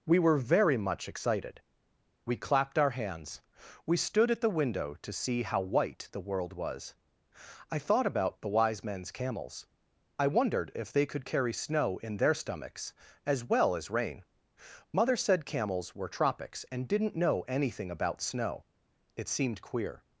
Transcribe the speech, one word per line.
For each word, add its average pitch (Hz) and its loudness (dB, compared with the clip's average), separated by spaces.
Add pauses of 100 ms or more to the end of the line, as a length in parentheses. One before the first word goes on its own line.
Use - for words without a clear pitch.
We 165 6
were 160 6
very 147 4
much 98 -2
excited. - -2 (640)
We 120 0
clapped 135 0
our 147 4
hands. 98 -6 (460)
We 170 2
stood 220 2
at 233 0
the 214 2
window 92 0
to 104 -8
see 120 -2
how 101 0
white 95 -2
the 92 -6
world 92 -2
was. 78 -6 (760)
I 160 -2
thought 226 2
about 101 0
the 107 -4
wise 110 2
men's 98 -6
camels. 104 -6 (500)
I 143 2
wondered 143 2
if 110 -6
they 143 4
could 139 -6
carry 127 2
snow 131 -2
in 107 -6
their 135 4
stomachs - -8 (320)
as 135 0
well 127 4
as 82 -4
rain. 107 -2 (680)
Mother 233 4
said 185 2
camels 101 -2
were 95 -6
tropics - -2
and 127 -4
didn't 208 0
know 156 2
anything 123 -2
about 87 -2
snow. 113 -4 (500)
It 110 -6
seemed 123 -2
queer. 95 -4 (160)